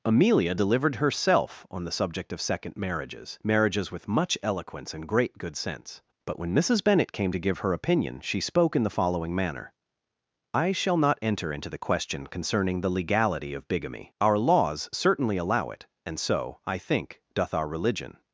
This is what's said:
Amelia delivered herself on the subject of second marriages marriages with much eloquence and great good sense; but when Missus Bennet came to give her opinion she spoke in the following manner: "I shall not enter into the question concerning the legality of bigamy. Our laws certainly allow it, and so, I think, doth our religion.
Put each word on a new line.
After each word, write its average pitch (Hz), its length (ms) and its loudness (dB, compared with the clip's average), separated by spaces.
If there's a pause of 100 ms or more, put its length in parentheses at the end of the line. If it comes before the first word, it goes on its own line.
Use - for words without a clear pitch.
Amelia 113 520 6
delivered 120 420 2
herself 139 720 0
on 90 140 -6
the 82 80 -6
subject 92 400 -4
of 87 80 -8
second - 380 -4
marriages 85 680 -6
marriages 107 480 2
with - 160 -10
much 143 340 0
eloquence 90 520 -4
and 80 120 -10
great 110 320 0
good 85 200 -8
sense; - 440 -10 (220)
but - 160 -6
when 87 140 -2
Missus 175 280 2
Bennet 190 300 4
came 95 220 0
to 90 80 -2
give 92 220 0
her 95 120 2
opinion 82 480 0
she - 180 -4
spoke 170 360 0
in 131 80 2
the 104 100 0
following 87 420 0
manner: 85 380 -2 (800)
"I 165 180 2
shall 180 260 0
not 143 260 4
enter 104 280 0
into 76 200 -6
the 78 80 -8
question 80 480 -2
concerning 92 540 0
the 92 120 0
legality 90 640 0
of 69 120 -10
bigamy. 69 540 -4
Our 107 160 4
laws 107 540 2
certainly 131 460 0
allow 87 340 -2
it, - 160 -16 (180)
and 82 140 -6
so, 67 380 -2 (100)
I 95 100 -4
think, - 440 -4 (120)
doth - 200 -2
our 78 160 -2
religion. 78 480 -4 (160)